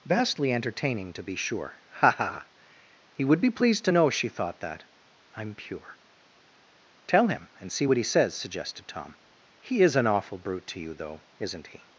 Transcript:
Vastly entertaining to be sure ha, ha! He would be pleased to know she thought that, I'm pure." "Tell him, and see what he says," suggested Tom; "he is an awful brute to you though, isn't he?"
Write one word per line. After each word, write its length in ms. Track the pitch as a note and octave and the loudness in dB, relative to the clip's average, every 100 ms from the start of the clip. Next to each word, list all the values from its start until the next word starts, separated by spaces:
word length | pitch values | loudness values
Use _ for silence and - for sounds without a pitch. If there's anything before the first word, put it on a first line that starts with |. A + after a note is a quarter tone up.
Vastly 460 | C#3+ F#3 F#3+ - C#3 | 0 0 0 0 0
entertaining 600 | A#2+ A#2 - C3+ A2+ F#2 | 0 -2 -4 -4 -4 -6
to 80 | E2+ | -10
be 120 | F#2 | -8
sure 420 | F#2 - G#2+ C#2 - _ | -6 -4 -4 -6 -14 _
ha, 160 | - C3+ | 4 4
ha! 360 | - G2+ D2 - _ _ - _ _ _ | 6 -6 -6 -18 _ _ -20 _ _ _
He 100 | - | -4
would 160 | C3+ D#3+ | 2 4
be 120 | B3 | 4
pleased 340 | - A#3+ G#3+ | 2 2 2
to 60 | - | 2
know 200 | F3 D3+ | 4 4
she 200 | - A#2 | 2 -4
thought 320 | - F2+ - | -4 -6 -6
that, 240 | E2 D#2 - _ _ _ _ | -10 -10 -16 _ _ _ _
I'm 200 | - G#2+ | -12 -12
pure." 420 | G#2 - F2+ - - _ _ _ _ _ _ _ _ _ _ - | -12 -12 -12 -12 -20 _ _ _ _ _ _ _ _ _ _ 2
"Tell 200 | F#3 A#3 | 4 4
him, 220 | B2 E2+ - | 0 -6 -16
and 140 | F#2 | -10
see 140 | - | -2
what 120 | C#3 B2 | 2 2
he 60 | |
says," 320 | A2 F3 A2 | 4 2 2
suggested 520 | - - F2+ - - - | -2 -10 -8 -10 -12 -14
Tom; 280 | - D2 - _ _ _ _ | -12 -12 -18 _ _ _ _
"he 200 | - B3+ | -4 4
is 140 | F3+ | 6
an 120 | C3 A#2 | 6 4
awful 300 | G#2 - F#2+ | 2 0 -10
brute 300 | F#2+ F#2 - | -6 -6 -8
to 120 | F#2+ | -10
you 120 | D#2+ | -10
though, 280 | D2+ D#2 D#2 _ _ | -10 -10 -12 _ _
isn't 280 | G2+ F2 D2 | -8 -8 -14
he?" 180 | - - | -20 -20